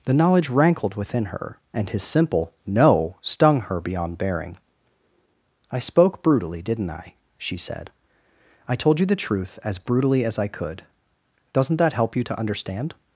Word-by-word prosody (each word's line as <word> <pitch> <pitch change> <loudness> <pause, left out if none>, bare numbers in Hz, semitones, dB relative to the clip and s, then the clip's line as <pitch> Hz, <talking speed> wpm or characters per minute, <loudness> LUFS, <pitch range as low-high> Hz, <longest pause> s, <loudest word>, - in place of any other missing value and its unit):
The 130 - +1
knowledge 170 +1 +5
rankled 140 - +3
within 110 +2 -3
her, - - -10 0.2
and 110 -4 -3
his 100 -3 -4
simple 150 - +1
"no" 100 - +4
stung 155 -5 +4
her 95 -3 -5
beyond 85 -1 -5
bearing. 90 -4 -4 1.1
"I 125 - -3
spoke 175 +9 +4
brutally, 90 - +1
didn't 105 -1 -3
I?" 85 +2 -13 0.2
she - - -5
said. - - -4 0.8
"I 125 - 0
told 155 +4 +3
you 190 - +4
the 205 +1 +2
truth 100 - -4
as 105 -3 -3
brutally 130 +5 +1
as 110 -1 -2
I 105 - 0
could. 100 - -9 0.7
Doesn't 135 +5 +2
that 165 -2 +3
help 115 -1 -1
you 125 - 0
to 110 - -7
understand?" 110 - -4
115 Hz, 165 wpm, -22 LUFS, 95-150 Hz, 1.1 s, knowledge